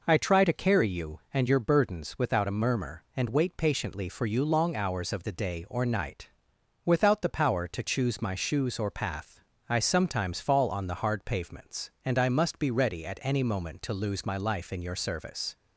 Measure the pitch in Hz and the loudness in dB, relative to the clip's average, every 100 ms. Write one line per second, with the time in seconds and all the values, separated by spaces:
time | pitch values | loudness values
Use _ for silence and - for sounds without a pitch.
0 | - 160 - 190 185 - 185 196 113 87 | 4 2 6 6 6 4 4 4 4 0
1 | 78 78 _ 135 123 135 113 147 123 85 | -4 -8 _ 0 4 2 6 4 4 -2
2 | - - 127 113 98 104 117 117 71 78 | -8 -4 0 2 0 0 2 0 -2 -10
3 | _ - 123 127 180 - 160 139 95 98 | _ -4 0 0 0 0 0 0 -4 -4
4 | 90 - 113 113 151 156 175 120 101 92 | -6 -2 -2 0 2 2 2 0 -2 -2
5 | 87 98 101 87 98 85 85 120 123 113 | -4 -4 -6 -4 -4 -4 -6 -2 0 0
6 | 71 - - _ _ _ _ _ - 170 | -4 -10 -20 _ _ _ _ _ 0 4
7 | 208 208 160 - 143 92 87 - - - | 4 4 -2 0 2 2 -2 -6 -4 0
8 | 123 117 101 92 - 147 127 - 104 - | 0 0 -4 -4 -2 0 0 -2 -4 -2
9 | 101 76 - - _ _ - 120 - 180 | -4 -6 -12 -20 _ _ -2 0 2 2
10 | 185 117 92 87 - 139 120 101 92 87 | 2 0 -2 -4 2 2 2 0 -4 -2
11 | 107 107 - 101 85 - - - - _ | -2 -2 -2 -4 -4 -12 -12 -12 -12 _
12 | 131 123 127 127 165 - 143 117 127 87 | -2 0 2 2 0 -2 -2 2 0 -2
13 | 80 98 131 139 123 98 85 - - 98 | -8 -6 -2 0 0 -2 -4 -8 -6 -2
14 | 104 98 98 95 104 98 - 92 87 90 | -2 -2 -4 -2 -2 -4 -4 -6 -4 -4
15 | - 82 - - - - _ | -4 -6 -8 -10 -10 -10 _